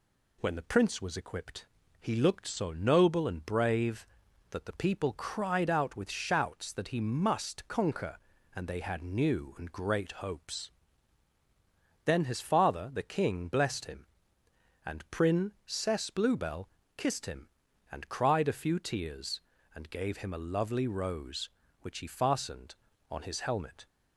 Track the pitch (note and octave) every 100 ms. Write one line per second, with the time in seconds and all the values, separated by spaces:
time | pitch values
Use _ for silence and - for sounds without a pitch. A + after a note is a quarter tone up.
0 | _ _ _ _ F#2+ E2+ - A#3+ A#3 -
1 | F#2 F#2 - F2+ - - - _ _ _
2 | - A2+ D#3 F#3+ - - F#2 D#2+ G#2+ E3
3 | F3+ E3 D3 E2+ D#2 A2 A#2 A2+ A#2 A2+
4 | - - _ _ _ - - - F3+ G3
5 | C#3+ - - - G3 F3+ E3+ E3 C3+ A2
6 | G2 - - E3+ B2+ - - - G2+ A#2+
7 | G#2+ C3 G#3 D#3+ - - - - F#3 -
8 | F2 - _ _ _ - F2+ F2+ F2 F2
9 | F2+ G2 D#3 G2 C#2+ - E2+ - F#2 G#2
10 | F2+ - G2 E2 - - - _ _ _
11 | _ _ _ _ _ _ _ _ _ _
12 | - F3 C3+ A#2 - D#3 F#3 F2 A2 C#3
13 | - - E3+ F2+ F2 C3 C#3+ - - -
14 | - _ _ _ _ _ _ _ - D#2
15 | - - E3 F3 G3 - - - - A3
16 | - - A#3 G#3+ E2 D#2 F#2+ _ _ -
17 | C#4 - - C#2 C2 _ _ _ _ C#2+
18 | - - B2+ D#3+ D3 - D#3 F3 - A2
19 | E2 C2+ - - _ _ _ D#2+ D#2 F2
20 | G2 G2 G2 E2 E2 F#2+ G#2+ A#2+ B2+ F#2+
21 | F#2 E2+ C2 - - _ _ _ - -
22 | E2+ - B2+ - - B1+ C2 - _ _
23 | _ E2 - E2 - A2+ C#2 - - _
24 | _